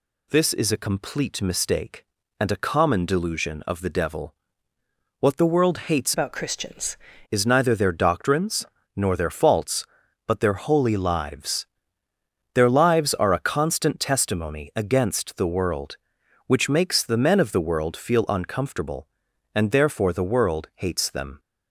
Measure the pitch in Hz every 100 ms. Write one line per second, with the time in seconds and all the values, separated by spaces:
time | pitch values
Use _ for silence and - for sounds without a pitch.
0 | _ _ _ 147 160 - 107 107 - 98
1 | - 143 127 - 95 85 - 82 76 -
2 | _ _ _ _ 107 104 - 143 160 101
3 | 87 92 85 80 80 76 - 87 90 87
4 | 80 80 73 _ _ _ _ _ _ _
5 | _ _ 135 - 170 175 180 170 - 151
6 | - - 147 - - - - - - -
7 | - - - 104 110 127 127 107 98 80
8 | 90 92 - 143 208 - - _ _ -
9 | 98 90 85 - 156 92 - - - _
10 | _ _ - 113 107 98 - 151 123 104
11 | 90 85 73 73 - - - _ _ _
12 | _ _ _ _ _ - 123 131 175 165
13 | 147 - 101 87 - 147 160 - 160 -
14 | - 135 - 90 80 76 73 - 104 131
15 | 113 - - - 90 90 92 73 73 -
16 | _ _ _ _ - 127 - 147 180 -
17 | - 113 143 196 123 95 80 80 80 -
18 | - 117 - 98 87 - 139 - 73 67
19 | - _ _ _ _ 107 107 139 147 -
20 | 95 87 90 123 104 78 - _ 92 78
21 | - 69 69 69 _ _ _